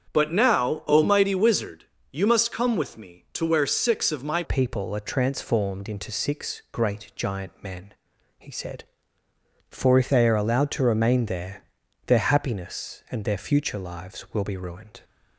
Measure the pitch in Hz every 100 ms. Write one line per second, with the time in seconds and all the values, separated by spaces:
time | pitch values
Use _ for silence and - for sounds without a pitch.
0 | - 147 151 175 247 160 123 156 - 151
1 | 156 202 202 190 226 165 101 82 - _
2 | _ 139 208 233 - - 240 214 139 -
3 | 95 87 _ - 165 160 139 - - 226
4 | - 143 143 165 175 - 127 110 98 104
5 | - - 127 139 - 113 98 95 101 104
6 | - - - 147 - - _ - 110 104
7 | - - 107 98 95 _ 101 90 98 -
8 | _ _ _ _ - - - - - _
9 | _ _ _ _ _ _ _ - 131 131
10 | 127 131 117 110 107 120 143 - 127 110
11 | 113 127 110 90 92 101 _ _ _ _
12 | - 120 - 143 143 104 87 - - -
13 | _ 113 104 101 - 143 - 104 90 85
14 | 92 - - 107 98 95 90 87 107 -
15 | _ _ _